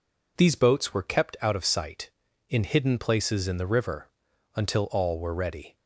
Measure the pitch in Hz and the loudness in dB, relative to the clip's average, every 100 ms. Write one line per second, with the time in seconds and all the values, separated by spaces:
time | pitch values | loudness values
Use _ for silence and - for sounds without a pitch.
0 | _ _ _ - 175 139 123 139 - 101 | _ _ _ 4 4 6 4 4 0 -6
1 | - - - - 110 101 - - 78 - | -2 -2 -2 -2 -2 0 -2 -2 -4 -12
2 | - _ _ _ _ 123 101 151 131 123 | -18 _ _ _ _ -2 2 0 2 -2
3 | - 113 - 104 95 90 90 117 107 76 | 0 0 0 -2 -2 -4 0 0 -2 -10
4 | - _ _ _ _ - 107 110 104 104 | -12 _ _ _ _ -6 -2 -2 -2 0
5 | 90 82 85 85 90 78 - _ | 0 -2 -4 -4 -4 -6 -16 _